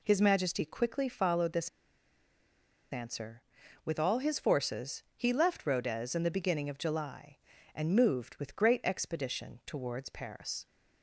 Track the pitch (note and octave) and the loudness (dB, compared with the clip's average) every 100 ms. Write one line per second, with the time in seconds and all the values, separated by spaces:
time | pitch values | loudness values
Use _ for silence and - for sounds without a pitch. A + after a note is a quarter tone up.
0 | - G3 G#3 G3 F3+ - D#3 - A#3+ - | 4 6 6 6 2 -2 -4 -2 -2 0
1 | C4+ - F#3 F3 E3+ E3+ - _ _ _ | -4 0 2 2 2 0 -4 _ _ _
2 | _ _ _ _ _ _ _ _ _ B2+ | _ _ _ _ _ _ _ _ _ -8
3 | A#2+ - A2 A#2 _ _ - - - D#3+ | -8 -8 -10 -12 _ _ -20 -10 -6 0
4 | D#3+ A#3+ C#4+ D4 A#3 D3+ - A2 C3+ - | 2 2 0 0 2 2 2 -6 -8 -12
5 | _ _ A#3+ B3 F4 - D#3 C3 A#2 A2+ | _ _ 0 2 2 2 0 0 0 -4
6 | B2 E3+ E3+ E3+ F3 D#3 C#3+ C#3 D#3+ D#3 | -2 0 0 0 0 0 -2 -4 -2 -2
7 | D3 B2+ - - _ - - - D#3 G3+ | -4 -10 -18 -20 _ -20 -16 -4 2 6
8 | A#3+ B2+ A#2 - C#3+ - A3 B3 - - | 6 2 -4 -10 -10 2 2 4 0 -4
9 | - D#3+ C3 - A#2 A#2 - C#3+ B2+ A#2+ | -6 -6 -4 -6 -10 -14 -10 -6 -6 -6
10 | C3 - A#2 G2 - - - _ _ _ | -8 -10 -10 -10 -10 -10 -12 _ _ _